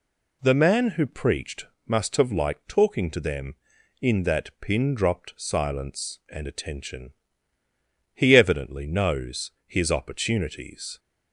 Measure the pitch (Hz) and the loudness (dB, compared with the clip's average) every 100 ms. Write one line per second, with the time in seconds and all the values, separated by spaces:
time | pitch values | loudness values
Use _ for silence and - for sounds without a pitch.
0 | _ _ _ _ 131 135 160 226 247 165 | _ _ _ _ 2 6 4 4 0 0
1 | 147 - 127 76 - - - _ - 113 | -2 0 0 0 -4 -14 -16 _ -2 -2
2 | - - 127 92 73 76 - - 208 - | 0 0 2 2 -2 -4 -4 2 2 2
3 | 87 82 78 71 67 - _ _ _ _ | -4 -4 -4 -6 -10 -14 _ _ _ _
4 | 131 104 87 78 - _ - 107 139 123 | 0 2 0 -2 -4 _ -4 0 0 2
5 | 90 90 - - - 87 73 69 69 - | 0 0 -8 -14 -4 -2 -2 -4 -8 -10
6 | - - _ 76 69 - - 73 - 64 | -12 -14 _ -10 -10 -10 -10 -10 -12 -14
7 | 64 _ _ _ _ _ _ _ _ _ | -16 _ _ _ _ _ _ _ _ _
8 | _ - 131 131 101 76 64 69 71 90 | _ 0 8 8 8 0 -4 -8 -4 0
9 | 95 69 62 62 - _ _ 95 82 76 | 0 -2 -6 -12 -14 _ _ -2 0 -2
10 | - - - 113 78 - 65 - - - | -4 -8 -2 -2 -2 -8 -16 -14 -16 -16
11 | _ _ _ | _ _ _